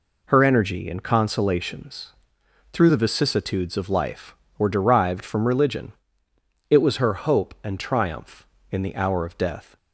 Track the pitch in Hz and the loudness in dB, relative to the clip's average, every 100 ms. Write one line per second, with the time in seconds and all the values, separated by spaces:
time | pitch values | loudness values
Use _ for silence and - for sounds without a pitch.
0 | _ _ _ 135 135 127 98 92 95 92 | _ _ _ 4 6 4 2 -4 -6 -10
1 | - 117 107 - 101 90 - - - - | 0 0 2 0 0 0 -4 -12 -16 -18
2 | - _ _ _ _ _ _ - 170 143 | -20 _ _ _ _ _ _ 2 4 4
3 | 110 - 143 107 - 95 87 - 92 95 | 0 0 -2 -2 -2 -4 -4 -6 -2 -2
4 | 67 - - _ _ _ 104 98 98 123 | -2 -8 -20 _ _ _ 0 2 4 4
5 | 92 92 - 110 113 127 143 - 58 - | 2 -4 -4 -2 0 0 0 -2 -12 -20
6 | _ _ _ _ _ _ _ 151 147 - | _ _ _ _ _ _ _ 4 4 0
7 | 123 101 - 127 90 - 107 98 - 123 | -2 -2 0 0 0 -10 -10 -8 -4 -2
8 | 92 78 - - _ _ _ 95 95 - | -2 -6 -14 -20 _ _ _ -6 -6 -4
9 | 95 92 85 - 90 87 - _ _ | -2 -2 -4 -4 -4 -4 -18 _ _